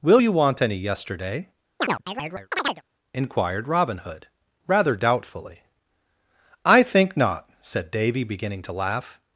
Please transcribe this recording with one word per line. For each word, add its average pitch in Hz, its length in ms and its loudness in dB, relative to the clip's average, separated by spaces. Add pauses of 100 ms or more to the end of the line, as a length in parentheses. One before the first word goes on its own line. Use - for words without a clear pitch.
"Will 202 180 6
you 233 120 4
want 147 300 2
any 107 160 0
yesterday?" 98 720 -6 (1600)
inquired 107 520 -2
Robin 147 340 -2
Hood, 82 280 -14 (400)
rather 170 300 2
doubtfully. 117 640 -2 (1040)
"I 233 180 8
think 190 320 2
not," 110 340 0 (120)
said - 280 -6
Davy, 117 340 0
beginning 101 400 -6
to 92 100 -10
laugh. 98 440 -6 (180)